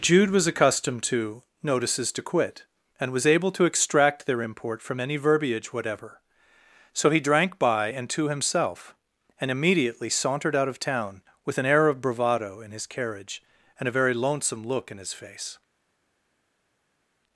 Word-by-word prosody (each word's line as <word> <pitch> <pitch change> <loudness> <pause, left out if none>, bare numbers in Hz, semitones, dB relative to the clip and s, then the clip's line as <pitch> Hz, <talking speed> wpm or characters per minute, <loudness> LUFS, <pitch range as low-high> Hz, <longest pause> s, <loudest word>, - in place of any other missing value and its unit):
Jude 190 +4 +6
was 195 -3 +4
accustomed 140 -6 +2
to 115 -1 -2 0.2
"notices 125 -4 0
to - - -6
quit," - - -2 0.4
and 135 -2 -3
was 130 +2 0
able 170 +5 +5
to 185 -1 +3
extract 145 -3 +3
their 120 - -1
import 115 0 -7
from 130 +2 -7
any 135 +4 -3
verbiage 145 -6 0
whatever, - - -7 0.7
so 150 - +4
he 160 +1 +4
drank 155 +6 +2
by 105 -3 +2
and 120 +3 -6
to 155 -2 -1
himself, 140 -4 -1 0.5
and 135 - -2
immediately 130 -6 +1
sauntered 145 +6 0
out 135 -1 +2
of 130 -1 -6
town, 105 - -4 0.2
with - - -5
an 135 - 0
air 150 +2 +6
of 140 -3 +1
bravado 120 -5 -2
in 110 - -17
his 110 0 -8
carriage, 110 -6 -8 0.4
and 130 - -3
a 130 - -2
very 130 -1 +3
lonesome 130 -2 -2
look 125 -1 -5
in 100 - -14
his 90 -2 -7
face. - - -11
130 Hz, 160 wpm, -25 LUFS, 115-150 Hz, 0.7 s, Jude